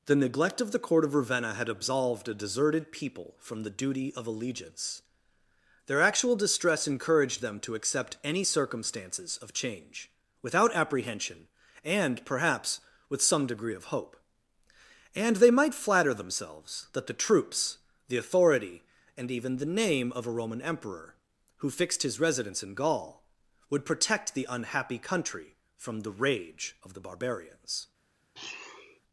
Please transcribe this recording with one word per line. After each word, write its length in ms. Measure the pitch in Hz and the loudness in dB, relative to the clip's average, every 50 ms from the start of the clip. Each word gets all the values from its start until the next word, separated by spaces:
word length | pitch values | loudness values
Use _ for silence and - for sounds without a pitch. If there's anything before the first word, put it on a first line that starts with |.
| _ | _
The 80 | - 143 | 4 4
neglect 460 | 143 135 123 120 135 160 - - - | 4 4 2 2 2 0 0 0 -2
of 100 | 247 208 | -4 -2
the 80 | - 240 | -2 -4
court 260 | - - 170 160 156 | 0 4 4 4 4
of 80 | 143 139 | 4 2
Ravenna 400 | 147 127 107 127 123 120 113 104 | 0 2 2 0 0 0 -2 -2
had 160 | 104 120 113 | -2 -2 -4
absolved 580 | 107 95 - - 131 135 127 123 117 104 - | -4 -4 -2 0 0 2 2 0 0 -2 -4
a 60 | 120 107 | -8 -6
deserted 580 | 104 104 101 95 120 147 151 151 160 156 - | -6 -6 -4 0 2 2 2 2 0 -2 -6
people 440 | - - 156 131 - - 85 82 - | -10 -8 -8 -8 -8 -10 -16 -16 -18
from 240 | _ - - 117 110 | _ -14 -12 -10 -8
the 80 | 110 107 | -8 -8
duty 420 | 98 - 131 139 131 135 131 139 - | -6 -4 -2 -2 -2 -2 -4 -6 -8
of 100 | 131 113 | -8 -8
allegiance; 800 | 117 110 110 117 127 120 - 87 80 - - - - - - _ _ _ _ _ _ _ _ _ _ _ _ _ _ _ _ _ | -6 -6 -4 -6 -6 -6 -8 -12 -12 -10 -8 -8 -8 -8 -10 _ _ _ _ _ _ _ _ _ _ _ _ _ _ _ _ _
their 160 | - 139 143 | 0 4 6
actual 340 | 170 208 208 - - 247 240 | 6 6 6 4 2 2 2
distress 520 | 196 208 - - - - 175 156 151 - | 2 2 0 0 2 2 2 2 2 0
encouraged 520 | 156 139 123 - - 165 151 139 127 - - | -2 -2 -2 2 4 4 4 4 2 0 -4
them 180 | 127 113 104 104 | -6 -6 -6 -8
to 160 | - - 113 | -8 -6 -6
accept 420 | 107 - - - 135 123 - - - - | -2 -2 -2 -2 -2 -4 -4 -10 -8 -4
any 200 | 143 160 190 | -2 -2 0
circumstances 920 | 190 - - 156 135 - - 113 110 - - 113 92 92 - - 90 - - - | 0 2 2 2 0 0 -2 -6 -6 -6 -6 -8 -10 -10 -10 -10 -8 -10 -10 -10
of 100 | - 107 | -12 -8
change, 580 | - - - 123 104 85 73 71 - - - _ _ _ _ _ _ _ | -6 -4 -4 -4 -6 -8 -14 -14 -14 -14 -14 _ _ _ _ _ _ _
without 320 | - 120 165 180 214 226 - | -8 0 4 4 4 6 4
apprehension, 760 | 175 156 - 147 127 107 120 110 98 - - 90 80 - _ _ _ _ _ _ - - | 2 2 2 2 -2 0 -2 -6 -6 -6 -8 -8 -14 -20 _ _ _ _ _ _ -10 -4
and, 400 | 151 185 208 180 139 120 110 - | -2 0 2 2 0 0 -2 -4
perhaps, 560 | - 139 127 165 165 135 110 - - - - _ _ _ _ _ _ | -4 -2 2 2 2 2 2 0 -6 -6 -6 _ _ _ _ _ _
with 120 | 139 139 | -2 2
some 240 | - - 185 151 139 | 4 4 4 4 2
degree 280 | 120 120 104 113 113 104 | 0 -2 -4 -4 -6 -6
of 120 | 92 - | -6 -6
hope; 300 | - 156 120 - - - _ _ _ _ _ _ _ _ _ _ _ _ _ - - - - _ _ _ | -4 -4 -4 -4 -6 -18 _ _ _ _ _ _ _ _ _ _ _ _ _ -20 -20 -20 -20 _ _ _
and 220 | - 214 233 226 | 0 2 2 8
they 140 | 185 240 240 | 10 10 10
might 240 | 233 262 294 311 - | 10 8 4 4 0
flatter 400 | - - 214 196 180 160 143 123 | -2 0 4 6 6 6 4 2
themselves, 760 | 104 90 92 - - 101 78 78 78 78 - - - - - - | 0 -4 -6 -6 -6 -6 -8 -14 -18 -14 -12 -12 -12 -12 -6 -6
that 120 | 135 - | -6 -4
the 140 | - 110 - | -4 -6 -6
troops, 600 | - - 220 156 - - - - - - - _ _ _ _ _ _ - | 2 4 4 4 4 2 -4 -4 -4 -4 -6 _ _ _ _ _ _ -4
the 80 | 123 | -4
authority, 680 | 117 110 - - 185 180 165 143 120 104 92 87 90 _ _ _ _ _ _ _ - | -4 -2 2 4 6 8 8 6 4 2 -4 -12 -16 _ _ _ _ _ _ _ -10
and 120 | 123 123 | -6 -4
even 280 | 127 120 117 131 131 127 | -4 -4 -2 -4 -4 -2
the 80 | 143 | -2
name 480 | 151 175 214 226 196 151 131 120 123 123 | -2 0 0 2 2 2 2 2 0 -2
of 120 | 123 117 | -4 -4
a 60 | 120 | -4
Roman 300 | 113 117 117 113 113 120 | -4 -2 -4 -4 -6 -6
emperor, 540 | 135 165 165 - - 107 92 82 80 - _ _ _ _ _ _ _ _ _ _ | -4 -4 -6 -4 -6 -10 -10 -10 -14 -18 _ _ _ _ _ _ _ _ _ _
who 120 | - 139 | -6 -4
fixed 340 | - - 175 170 - - - | 0 0 -2 0 0 -2 -2
his 180 | 135 110 127 | -2 0 2
residence 420 | 156 165 147 127 113 101 92 - - | 2 2 2 0 -4 -4 -6 -8 -10
in 100 | 98 101 | -8 -6
Gaul, 520 | 117 139 160 151 110 82 71 - - _ _ _ _ _ _ _ _ _ _ | -2 0 0 0 0 -4 -8 -16 -20 _ _ _ _ _ _ _ _ _ _
would 160 | 143 143 143 | -2 -2 0
protect 500 | - 160 156 - - 220 208 - - - | 0 0 0 2 2 2 0 0 -6 -6
the 140 | 135 127 123 | -6 -6 -4
unhappy 500 | 123 120 113 - - 139 127 - 127 113 | -6 -6 -6 -2 -2 -2 -2 -2 -6 -8
country 580 | - - 185 175 156 - - 87 78 76 _ _ _ _ _ | -4 -2 -2 -2 -2 -4 -8 -10 -14 -16 _ _ _ _ _
from 240 | _ - 127 113 110 | _ -10 -8 -8 -6
the 120 | 101 110 | -6 -8
rage 680 | 98 101 131 139 131 104 87 80 - - - - - _ - | -4 0 0 0 0 0 -4 -10 -12 -10 -10 -10 -10 _ -20
of 100 | 95 95 | -18 -18
the 80 | 95 | -16
Barbarians. 880 | 95 92 92 92 117 127 117 95 82 - - _ _ - - - - _ _ _ _ _ _ _ _ _ _ - - - - - - - - - - - - _ _ _ | -14 -14 -10 -6 -4 -4 -4 -6 -8 -16 -20 _ _ -8 -8 -8 -10 _ _ _ _ _ _ _ _ _ _ -16 -14 -14 -14 -14 -16 -18 -20 -20 -20 -20 -20 _ _ _